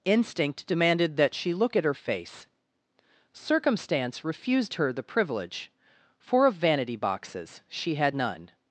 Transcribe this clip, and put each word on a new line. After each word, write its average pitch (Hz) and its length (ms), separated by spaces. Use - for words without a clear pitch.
Instinct 185 600
demanded 170 500
that 143 160
she 175 200
look 214 220
at 185 80
her 151 100
face; - 560
circumstance 180 920
refused 240 520
her 135 180
the 127 100
privilege, 120 680
for 262 280
of 254 80
Vanity 147 420
Boxes 95 720
she - 280
had 143 200
none. 101 380